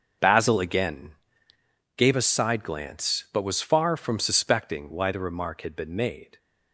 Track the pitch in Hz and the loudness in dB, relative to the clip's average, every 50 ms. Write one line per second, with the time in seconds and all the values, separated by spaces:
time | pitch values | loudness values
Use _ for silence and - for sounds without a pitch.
0 | _ _ _ _ - 95 104 113 110 123 113 98 90 82 90 92 95 85 76 67 | _ _ _ _ 4 6 6 6 6 4 2 2 0 0 0 0 0 0 -4 -8
1 | 71 80 - _ _ _ _ _ _ _ _ _ _ _ _ _ _ _ _ - | -14 -18 -20 _ _ _ _ _ _ _ _ _ _ _ _ _ _ _ _ 2
2 | 120 131 127 131 113 - - - 117 110 117 107 - - 80 76 73 71 69 - | 4 4 4 2 0 0 0 0 0 0 0 -2 -4 -6 -6 -6 -8 -10 -10 -8
3 | - - - - - _ - 107 98 98 92 - - - 160 156 160 170 165 151 | -6 -4 -4 -6 -8 _ -4 -2 -2 0 -4 -4 0 2 2 2 2 0 -2 -2
4 | - - 113 104 - - 98 - - - 117 110 - - 82 73 73 73 80 87 | -2 -4 -2 -2 -2 0 0 0 2 2 0 0 0 -6 -8 -8 -8 -10 -4 -2
5 | 95 95 95 98 92 90 85 87 87 85 80 - - 82 76 - 80 78 85 98 | -2 -2 0 -2 -4 -4 -4 -4 -6 -6 -6 -8 -10 -10 -8 -8 -8 -6 -4 -4
6 | 120 113 73 - - _ - _ _ _ _ _ _ _ | -4 -4 -4 -8 -18 _ -20 _ _ _ _ _ _ _